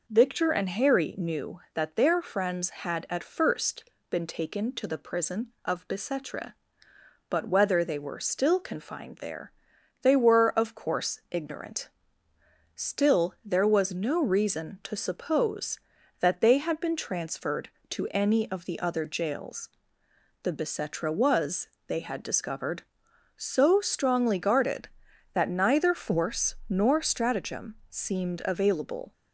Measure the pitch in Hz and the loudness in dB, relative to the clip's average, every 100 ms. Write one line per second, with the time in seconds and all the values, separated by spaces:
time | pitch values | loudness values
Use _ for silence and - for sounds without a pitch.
0 | _ 220 269 - 330 - 190 185 277 226 | _ 6 6 4 0 2 -2 2 4 4
1 | 156 - 165 156 - 175 - - 156 - | 2 -2 -4 -2 -6 -10 -8 -4 -2 2
2 | 285 349 - 196 185 180 175 - 185 170 | 2 2 -2 -4 -2 -4 -6 -6 -4 -4
3 | - 175 - - 311 - - - _ _ | -4 -6 -6 0 2 2 -4 -6 _ _
4 | _ 180 170 - 160 202 220 262 180 156 | _ -4 -4 -4 -4 -2 -4 -4 -6 -6
5 | - 175 160 185 233 _ - 180 _ 196 | -4 -4 -4 -6 -8 _ -4 -4 _ -8
6 | - 269 269 - - - _ _ - - | -4 -6 -6 -10 -10 -14 _ _ -20 -20
7 | - _ _ 175 - 185 202 175 165 147 | -20 _ _ -4 2 2 4 2 0 -4
8 | 143 - - - 277 359 370 156 - 151 | -6 -6 -6 0 2 2 -2 -12 -10 -12
9 | 131 - 82 80 - _ _ _ _ _ | -12 -12 -10 -10 -14 _ _ _ _ _
10 | 254 277 233 226 226 - 226 - - 135 | 4 6 6 6 4 2 -2 -6 -6 -4
11 | - - _ 175 151 - - - - _ | -4 -8 _ -6 -6 -12 -10 -10 -12 _
12 | _ _ _ _ _ _ _ - - - | _ _ _ _ _ _ _ -10 -10 2
13 | 294 202 170 _ 214 185 208 208 190 180 | 4 6 2 _ -2 2 4 4 2 -2
14 | 214 339 247 190 214 156 160 185 - 202 | 0 0 2 2 2 -2 -8 -12 -8 -6
15 | - 175 - 311 156 - - - _ _ | -4 -6 0 2 2 -2 -8 -10 _ _
16 | _ _ 180 180 226 277 311 320 339 330 | _ _ 0 4 4 4 2 -2 -2 -2
17 | - 180 165 - 147 143 - _ _ - | -4 -6 -6 -6 -4 -4 -6 _ _ -6
18 | - 202 202 220 214 185 - 165 175 165 | -2 0 2 2 0 -4 -6 -4 -2 -2
19 | 156 - 165 143 - - - _ _ _ | -4 -4 -4 -4 -8 -12 -16 _ _ _
20 | _ _ _ _ 185 151 156 - 151 - | _ _ _ _ -4 -4 -6 -4 -6 -4
21 | 156 160 269 202 151 180 - _ _ 165 | -2 2 2 2 0 -6 -12 _ _ -6
22 | - 139 - - - 143 139 175 _ _ | -4 -8 -6 -8 -6 -6 -6 -6 _ _
23 | _ _ _ _ - - 294 392 - - | _ _ _ _ -4 4 6 6 2 -2
24 | 262 247 240 190 196 247 185 - - - | 0 2 2 2 2 2 2 -2 -8 -20
25 | - _ _ 185 - 180 196 294 349 349 | -20 _ _ -2 0 2 2 4 2 0
26 | - 165 180 - - - - 185 220 311 | 0 0 0 -2 -6 -6 -4 2 2 2
27 | - - 233 226 - 131 98 220 - - | 0 -2 0 0 -4 -8 -10 -14 -14 -10
28 | - 185 180 175 - 180 202 165 - 90 | -4 -2 -2 -2 -4 2 2 2 -4 -8
29 | - _ _ | -10 _ _